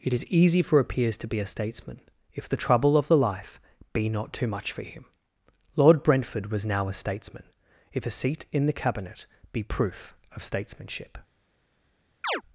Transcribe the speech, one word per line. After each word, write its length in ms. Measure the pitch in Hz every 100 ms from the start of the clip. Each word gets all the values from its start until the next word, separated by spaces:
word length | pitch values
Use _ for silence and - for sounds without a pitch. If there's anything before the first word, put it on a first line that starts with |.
It 140 | -
is 120 | 120 -
easy 340 | 170 175 175
for 180 | - 151
a 60 | 127
peers 320 | - 117 -
to 100 | 113
be 120 | 107
a 60 | 101
statesman, 540 | - 110 - - 117 _ _ _
if 140 | - -
the 80 | 127
trouble 400 | - 120 143 147
of 120 | 139
the 100 | 156
life 420 | 113 95 - - _ _ -
be 160 | 113 110
not 240 | 110 110
too 160 | - 120
much 240 | 101 -
for 100 | -
him. 240 | 107 160 - _ _ _ _ _ _ -
Lord 280 | 147 156
Brentford 460 | - 131 120 110 101
was 160 | 107 107
now 220 | 101 98
a 60 |
statesman, 500 | 95 - 101 - - - _ _ _ _
if 140 | 131 117
a 40 |
seat 360 | - 131 156 -
in 140 | 143 143
the 60 |
Cabinet 540 | - 127 107 90 - - _ -
be 100 | 120
proof 560 | 107 - 104 - - - _ -
of 80 |
statesmanship. 760 | - 98 101 - 104 - 98 - - _ _ _ _ _ _ _ _ _ - 403 _